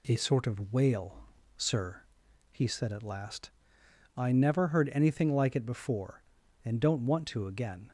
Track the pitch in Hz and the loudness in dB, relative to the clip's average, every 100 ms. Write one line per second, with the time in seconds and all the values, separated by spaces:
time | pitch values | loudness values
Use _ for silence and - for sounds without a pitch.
0 | - 117 - 135 123 101 101 123 135 110 | 0 -2 2 0 0 -6 -4 2 2 2
1 | 92 - - - _ - - 113 92 - | -6 -14 -20 -20 _ -8 -2 -2 -4 -10
2 | _ _ _ _ _ - 120 - 117 104 | _ _ _ _ _ -2 -2 0 -4 -6
3 | 110 98 104 - - _ _ _ _ _ | -8 -10 -10 -14 -16 _ _ _ _ _
4 | _ - 123 127 139 160 180 165 143 143 | _ -4 2 6 4 4 2 2 2 4
5 | 156 - 156 139 135 135 113 120 - 107 | 2 4 2 4 2 0 -4 -8 -4 -4
6 | 92 - _ _ _ _ 113 113 147 156 | -4 -14 _ _ _ _ -4 2 2 2
7 | 120 160 151 117 95 98 117 90 107 | 0 0 -2 -6 -6 -6 -8 -8 -14